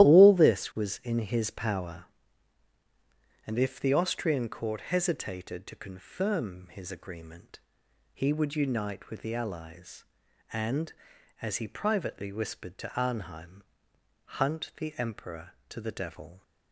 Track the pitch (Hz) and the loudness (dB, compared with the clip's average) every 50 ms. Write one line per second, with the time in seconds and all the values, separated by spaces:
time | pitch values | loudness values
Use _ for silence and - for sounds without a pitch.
0 | 202 143 156 180 196 202 196 175 160 127 98 - - - - 110 107 98 - - | 10 10 12 12 12 12 12 10 8 8 8 4 -4 -8 -4 -4 -4 -4 -4 -6
1 | - 120 117 117 110 95 113 117 107 - - - - 113 104 95 90 87 85 87 | -4 -2 -2 -2 0 0 0 0 0 -2 -6 -4 -2 0 0 0 -2 -6 -10 -12
2 | - - _ _ _ _ _ _ _ _ _ _ _ _ _ _ _ _ _ _ | -14 -20 _ _ _ _ _ _ _ _ _ _ _ _ _ _ _ _ _ _
3 | _ _ _ _ _ _ _ _ _ - 110 113 131 131 - - - 135 135 156 | _ _ _ _ _ _ _ _ _ -4 0 0 0 0 -2 -2 0 2 2 2
4 | 180 - - - - 170 151 131 120 110 - - 120 110 110 104 - - 180 180 | 2 0 -4 -2 -2 0 0 0 -2 -4 -6 -6 -4 -4 -4 -6 -6 -2 -2 0
5 | 170 - 156 - - - 92 92 87 - 92 90 95 - - _ - 98 92 90 | 0 0 -2 -2 -4 -8 -8 -8 -8 -8 -10 -10 -10 -12 -16 _ -12 -12 -12 -12
6 | - - - - 190 208 214 175 123 98 90 92 92 - - 101 90 90 95 85 | -14 -18 -6 -4 -2 -2 0 -2 -4 -6 -8 -12 -16 -14 -14 -12 -10 -10 -12 -12
7 | - - 87 85 82 80 82 87 - _ - - _ _ _ _ _ _ _ _ | -10 -12 -12 -10 -12 -14 -16 -16 -18 _ -20 -20 _ _ _ _ _ _ _ _
8 | _ _ _ - 139 139 151 151 156 143 143 156 143 135 123 110 104 104 101 - | _ _ _ -2 -2 -2 0 0 -2 -2 0 -2 -2 0 0 -2 -2 -4 -6 -8
9 | - - 113 107 - 113 113 120 120 107 90 82 82 82 80 85 90 - - - | -10 -12 -12 -8 -6 -6 -4 -4 -4 -4 -6 -8 -10 -12 -14 -16 -18 -18 -20 -20
10 | - _ _ _ _ _ _ _ _ _ - 113 110 113 127 147 165 156 - _ | -20 _ _ _ _ _ _ _ _ _ -6 -4 -2 -2 -2 -2 -4 -6 -10 _
11 | - - - - - _ _ _ 117 110 - - 117 101 - - - 208 220 196 | -20 -20 -20 -20 -20 _ _ _ -6 -6 -4 -4 -6 -8 -8 -4 -2 -2 -2 0
12 | - 110 - - 101 98 98 107 110 - - _ - 92 87 - - - - 123 | -2 -6 -6 -6 -10 -8 -4 -4 -6 -6 -6 _ -12 -14 -12 -12 -14 -6 -4 -2
13 | 127 127 123 110 95 87 82 80 82 85 92 101 - _ _ _ _ _ _ _ | -2 0 -2 -4 -6 -8 -12 -12 -14 -16 -20 -20 -20 _ _ _ _ _ _ _
14 | _ _ _ _ _ - - - 139 143 160 156 - - _ - 160 156 - - | _ _ _ _ _ -18 -2 -2 0 0 0 -4 -10 -12 _ -8 -8 -6 -4 -4
15 | 120 117 104 - - 92 82 82 85 87 - _ _ _ - 117 107 113 107 - | -4 -4 -6 -8 -12 -12 -12 -10 -12 -16 -20 _ _ _ -12 -8 -8 -6 -6 -6
16 | 92 82 - - 80 82 85 95 _ _ _ _ _ _ | -8 -8 -8 -12 -16 -16 -18 -20 _ _ _ _ _ _